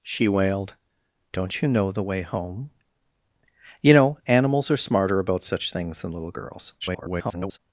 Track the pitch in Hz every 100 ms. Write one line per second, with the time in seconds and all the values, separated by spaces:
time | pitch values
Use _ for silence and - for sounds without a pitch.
0 | - - 110 98 95 98 95 - _ _
1 | _ _ _ 92 92 - 147 117 98 101
2 | 98 95 85 104 90 95 143 _ _ _
3 | _ _ _ _ _ _ - - 143 147
4 | 147 151 - 123 139 139 135 143 - 107
5 | 98 95 92 92 - 92 - 90 85 80
6 | 87 85 82 - - - - - - 92
7 | 85 87 107 90 98 - _